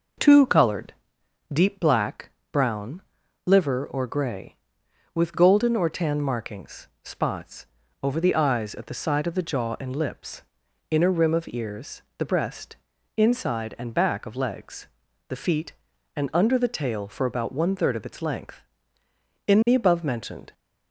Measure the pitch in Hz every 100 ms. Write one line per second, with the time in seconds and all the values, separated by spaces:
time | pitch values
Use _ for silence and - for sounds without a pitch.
0 | _ _ - 285 277 170 120 104 - _
1 | _ _ _ _ _ 139 196 - 160 117
2 | 107 - - _ _ 143 127 107 104 175
3 | _ _ _ _ - 196 143 127 143 135
4 | 127 143 135 98 - _ _ _ _ _
5 | _ 165 165 165 180 202 233 233 170 -
6 | 160 147 143 120 - 101 73 - - _
7 | - - 147 92 - - - _ _ _
8 | 139 143 170 - 147 120 107 - - 123
9 | 165 147 160 175 165 135 117 - 131 135
10 | 139 - - - _ _ _ _ _ 156
11 | 180 175 160 165 160 120 110 104 - -
12 | _ _ 139 175 117 - - - _ _
13 | _ - 220 240 151 113 110 - 120 113
14 | 180 101 117 120 127 92 - - - _
15 | _ _ _ 127 - 156 - - _ _
16 | _ - 143 175 220 254 240 - 139 107
17 | 101 - 131 120 117 - 175 196 156 113
18 | 117 - 160 107 - - _ _ _ _
19 | _ _ _ _ - 202 233 247 190 170
20 | 160 117 - 82 - _ _ _ _